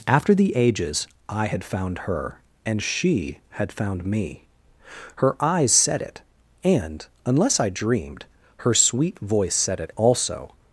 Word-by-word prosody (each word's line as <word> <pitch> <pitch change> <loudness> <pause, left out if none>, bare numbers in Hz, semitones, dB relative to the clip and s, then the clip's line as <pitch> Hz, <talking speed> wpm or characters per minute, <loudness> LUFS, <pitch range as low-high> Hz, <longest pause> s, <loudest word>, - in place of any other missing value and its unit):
After 140 - +5
the 200 -4 +2
ages 120 -3 0 0.2
I 110 +1 -3
had 100 -3 -5
found 95 -5 -6
her - - -6 0.2
and 110 -1 -3
she 130 - -1
had - - -6
found 95 -4 -6
me. 105 0 -5 0.7
Her 130 +1 +2
eyes 145 - +2
said - - +6
it, - - -11 0.4
and, 80 -1 0 0.2
unless 140 - +3
I - - +1
dreamed, 100 - -4 0.3
her - - +1
sweet 155 +9 +4
voice 105 -3 -1
said 95 -3 +1
it 80 - -9
also. 120 +2 +1
110 Hz, 145 wpm, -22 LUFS, 95-130 Hz, 0.7 s, said